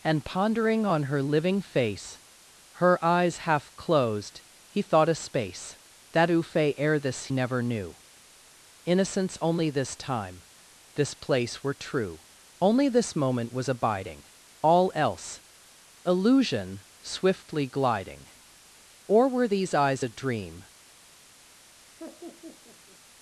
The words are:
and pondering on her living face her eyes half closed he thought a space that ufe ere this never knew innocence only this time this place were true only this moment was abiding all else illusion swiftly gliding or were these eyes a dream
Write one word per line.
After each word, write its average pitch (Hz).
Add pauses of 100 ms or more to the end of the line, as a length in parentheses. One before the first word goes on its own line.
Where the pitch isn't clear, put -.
and 156
pondering 220
on 165
her 139
living 160
face 113 (540)
her 180
eyes 175
half -
closed 120 (260)
he -
thought 160
a 160
space - (340)
that 165
ufe 160
ere 151
this 139
never 127
knew 110 (880)
innocence 190
only 165
this 139
time 95 (500)
this 143
place -
were 139
true 98 (400)
only 240
this 233
moment 127
was 123
abiding 101 (400)
all 180
else 123 (640)
illusion 180 (220)
swiftly 165
gliding 104 (800)
or 226
were 247
these 190
eyes 139
a 127
dream 98 (2500)